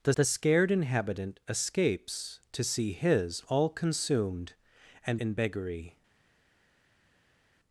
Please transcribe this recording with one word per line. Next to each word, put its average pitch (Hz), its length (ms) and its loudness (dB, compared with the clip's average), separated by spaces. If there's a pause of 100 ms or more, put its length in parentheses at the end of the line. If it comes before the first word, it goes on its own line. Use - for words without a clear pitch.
The 135 120 4
the 147 100 4
scared 160 500 4
inhabitant 107 760 -2
escapes, - 920 -2 (140)
to 123 100 -4
see 110 300 -2
His 98 540 2
all 147 220 2
consumed, 110 840 -2 (520)
and 117 160 -2
in 110 140 -2
beggary. 92 640 -4 (1700)